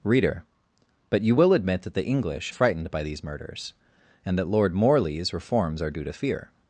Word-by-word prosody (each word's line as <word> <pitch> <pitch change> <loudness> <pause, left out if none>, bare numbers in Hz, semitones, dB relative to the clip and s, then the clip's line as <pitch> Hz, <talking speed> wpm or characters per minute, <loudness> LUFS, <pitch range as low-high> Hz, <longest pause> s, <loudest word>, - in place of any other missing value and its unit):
READER: 105 -7 +2 0.7
But 105 - +3
you 115 +2 +3
will 175 +7 +7
admit 95 - +2
that - - -11
the 95 - -2
English 130 -1 -2
frightened 80 +3 0
by 75 - -4
these 75 0 -8
murders, 75 -2 -10 0.5
and 95 -1 -1
that 95 -1 -1
Lord 100 -3 +2
Morley's 95 - +2
reforms 85 -3 -2
are 75 -1 -3
due - - -8
to - - -7
fear. - - -5
95 Hz, 190 wpm, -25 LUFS, 80-115 Hz, 0.7 s, will